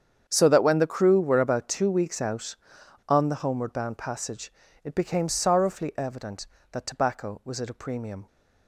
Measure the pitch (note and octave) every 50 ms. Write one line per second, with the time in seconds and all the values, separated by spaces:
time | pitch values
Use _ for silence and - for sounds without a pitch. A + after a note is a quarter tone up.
0 | _ _ _ _ _ _ - - F3 D3+ C#3+ C3+ G#2+ D3+ D#3 D#3+ D#3+ D#3 - -
1 | F#3+ F#3 F#3+ F#3+ F3 C#3+ C3 B2+ C3 B2+ B2 A#2+ - - - - F#3+ G3+ F#3 F3+
2 | F3 E3+ - - C3 A2 A2 A2+ - - - _ _ _ - - - - - _
3 | _ - C#3+ D3 D3 D3 D3 C#3 - C3+ C3 B2 B2 A#2 _ B2 A#2 A#2 A2+ -
4 | - C3+ A#2+ - - - A2+ - - - _ _ _ _ _ _ _ D3 D3 -
5 | F3 - E3+ F3 E3+ E3 - - - F#3+ F3+ F#3 F#3+ F#3+ - - E3 D3+ - -
6 | C#3 B2+ B2 C3 - G#2+ G2+ - - - _ _ _ _ - B2+ - - C3+ -
7 | C3+ B2+ - - - G#2 G#2 - _ B2+ B2+ B2 B2 A2+ A#2+ _ - C3+ B2 A#2+
8 | A2+ G#2+ G2+ F#2+ G2 _ _ _ _ _ _ _ _